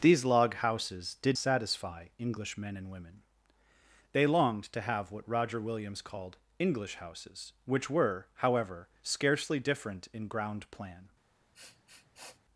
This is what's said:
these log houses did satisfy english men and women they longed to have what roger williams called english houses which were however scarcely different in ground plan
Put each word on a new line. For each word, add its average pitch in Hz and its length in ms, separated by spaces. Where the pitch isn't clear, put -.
these 160 240
log 120 300
houses 110 640
did 131 160
satisfy 101 680
english 113 400
men 101 180
and 95 140
women 92 320
they 143 140
longed 139 460
to 113 100
have 101 300
what 104 160
roger 117 320
williams 107 420
called 92 340
english 131 380
houses - 560
which 131 220
were 120 380
however 107 500
scarcely 143 560
different 113 520
in 110 140
ground 107 460
plan 92 380